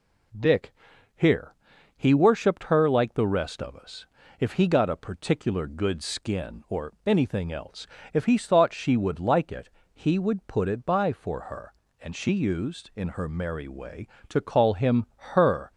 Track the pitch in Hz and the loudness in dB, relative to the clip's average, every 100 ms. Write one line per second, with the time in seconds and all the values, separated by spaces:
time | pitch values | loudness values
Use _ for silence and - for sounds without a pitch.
0 | _ _ _ 107 147 131 - _ - - | _ _ _ 0 2 2 0 _ -20 -20
1 | _ _ 165 107 - _ _ _ _ _ | _ _ 4 4 -2 _ _ _ _ _
2 | 131 139 196 226 202 185 - 156 156 127 | 4 6 6 4 0 0 0 2 4 2
3 | 120 - 104 98 80 - 71 - - - | 0 0 0 0 -4 -8 -12 -14 -20 -20
4 | - _ - _ 120 - 190 151 101 82 | -20 _ -20 _ -4 0 2 4 2 -2
5 | - 92 - 156 120 92 76 78 101 85 | -8 -12 -4 -2 0 -2 -6 -2 -2 -2
6 | - - - 98 69 113 _ 92 73 _ | -8 -10 -6 -6 -6 -14 _ -8 -8 _
7 | - 202 127 104 85 78 - - - - | 0 2 2 -2 -4 -8 -10 -18 -20 -20
8 | - 156 - 240 - 175 165 - - 123 | -4 -2 0 0 4 4 4 0 0 0
9 | 98 82 95 139 - 65 - _ _ _ | 0 -2 0 0 0 -12 -16 _ _ _
10 | 156 185 190 208 - 113 92 113 147 190 | -2 -2 -2 -4 -4 -2 -2 -2 -2 0
11 | 196 123 101 71 - - - _ _ _ | 0 -4 -8 -8 -10 -14 -16 _ _ _
12 | 82 80 - 196 113 85 120 - - - | -14 -6 -2 0 0 -2 -4 -8 -16 -8
13 | 87 90 82 82 87 80 69 67 62 98 | -6 -6 -6 -4 -4 -6 -10 -12 -14 -12
14 | 110 - - 143 - 135 113 95 127 120 | -16 -18 -4 -4 0 2 2 2 2 2
15 | 113 _ - - 160 80 69 | 0 _ -2 2 2 0 -6